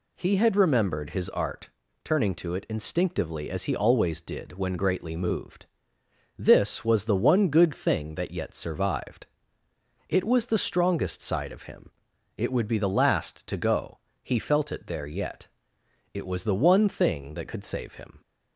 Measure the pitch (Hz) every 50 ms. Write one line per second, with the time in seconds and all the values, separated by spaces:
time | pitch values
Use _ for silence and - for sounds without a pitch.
0 | _ _ _ - - 185 208 185 220 226 185 202 196 165 139 120 104 92 80 76
1 | 76 73 - 98 87 - - 90 82 71 - - - - _ _ _ _ _ _
2 | _ - 156 151 117 101 90 - - 85 87 98 - - 110 110 - - - 170
3 | 185 180 - - 87 78 80 78 76 - 90 95 - - 131 - 104 113 131 120
4 | 98 85 80 - - - 78 67 50 - - 92 95 92 92 82 98 95 92 -
5 | - 82 82 82 90 - 95 76 - - - - - _ _ _ _ _ _ _
6 | _ _ _ _ _ _ _ - 104 180 233 147 101 - - - - 113 113 104
7 | - - 104 95 101 139 175 208 208 160 131 160 175 160 139 - - 175 135 82
8 | 73 78 78 85 90 - 85 87 73 - - - - 85 78 80 95 98 80 -
9 | - - - - - _ _ _ _ _ _ _ _ _ _ _ _ _ _ _
10 | _ _ - 185 - 220 247 247 220 - 226 208 - - - 185 175 185 180 143
11 | - - - - - - 87 73 71 71 - - - - - 50 - - _ _
12 | _ _ _ _ _ _ _ - 107 127 131 123 110 104 117 104 101 95 95 117
13 | 135 139 104 82 - - - - - - 104 87 85 110 110 78 53 - - _
14 | _ _ _ _ _ - 123 113 - - 147 151 156 - - - - - 85 78
15 | 73 73 78 92 95 - - _ - _ _ _ _ _ _ _ _ _ _ _
16 | _ _ _ 98 71 90 92 90 - 107 95 101 127 175 185 202 214 196 - -
17 | 185 123 82 71 69 71 78 85 80 - - 104 - - - 71 60 - - -
18 | - - - - _ _ _ _ _ _ _